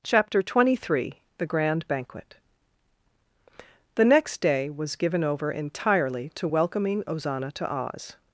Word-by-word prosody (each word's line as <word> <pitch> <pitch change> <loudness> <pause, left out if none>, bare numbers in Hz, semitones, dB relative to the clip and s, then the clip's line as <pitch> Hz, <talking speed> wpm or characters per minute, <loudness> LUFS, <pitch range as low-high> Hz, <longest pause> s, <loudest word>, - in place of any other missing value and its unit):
CHAPTER 215 -3 +4
twenty 250 +5 +3
three - - -2 0.2
The 175 - -2
Grand 155 0 0
Banquet 135 -3 -7 1.6
The 225 - +5
next 290 +5 +5
day 135 -1 +2
was 150 -1 -5
given 170 +2 0
over 150 0 -1
entirely 145 - -1
to 170 - -5
welcoming 195 +6 0
Ozana 140 -4 -5
to - - -4
Oz. - - -7
160 Hz, 130 wpm, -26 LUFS, 145-200 Hz, 1.6 s, The